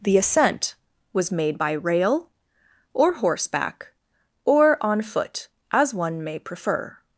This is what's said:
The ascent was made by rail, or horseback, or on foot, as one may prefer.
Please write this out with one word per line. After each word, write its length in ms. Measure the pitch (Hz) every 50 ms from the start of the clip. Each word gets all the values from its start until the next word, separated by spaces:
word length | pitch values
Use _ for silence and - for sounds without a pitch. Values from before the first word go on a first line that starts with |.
The 160 | 202 208 196
ascent 580 | 190 196 - - 311 285 196 - - - - - _ _ _ _ _ _ _ -
was 180 | 190 175 185
made 280 | 185 165 156 151 147
by 160 | 151 160 151
rail, 560 | 156 151 170 170 170 175 180 208 262 339 349 _ _ _ _ _ _ _ _ _ _ _ _ _
or 220 | _ - 294 349 349
horseback, 720 | 262 220 175 156 - - - - 143 - - - _ - - _ _ _ _ _ _ _ _ _ _ _
or 320 | - 285 294 302 302 302 -
on 220 | - 214 208 214
foot, 460 | 220 214 - - - - - - - _ _ _ _ _
as 200 | - 240 294 -
one 300 | 233 185 170 165 165 160
may 160 | 156 156 156 160
prefer. 600 | _ - 180 - - 214 180 131 110 - - _ _ _ _